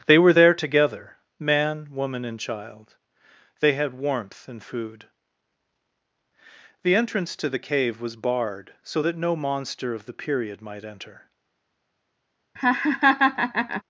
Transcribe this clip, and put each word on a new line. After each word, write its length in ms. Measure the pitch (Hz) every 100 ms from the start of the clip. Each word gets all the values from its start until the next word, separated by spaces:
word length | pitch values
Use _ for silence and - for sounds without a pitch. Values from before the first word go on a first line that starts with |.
| -
They 100 | 156
were 160 | 180
there 240 | 170 170
together, 600 | 170 147 147 147 107 - - _ _
man, 500 | 151 147 151 156 151
woman 340 | 135 135 127
and 140 | 120 113
child. 560 | - 107 110 107 110 _ _ _ _ _ _ _
They 120 | 151
had 200 | 139 147
warmth 540 | 127 143 131 98 - -
and 160 | 117
food. 440 | - 123 113 110 - _ _ _ _ _ _ _ _ _ _ _ _ _ - - - _
The 120 | 180
entrance 400 | 190 233 202 175 -
to 120 | 147
the 100 | 127
cave 420 | - 143 123 113
was 140 | 117
barred 600 | 113 123 123 113 98 98 _
so 180 | - 160
that 160 | 156 170
no 180 | 170 165
monster 580 | 143 139 131 - 127
of 120 | 113 113
the 80 |
period 480 | - - 139 110 101
might 220 | 107 104
enter. 420 | 107 101 107 98 _ _ _ _ _ _ _ _ _ _ _ _ _ - 254 254 302 262 277 - 269 - 247 - 240 202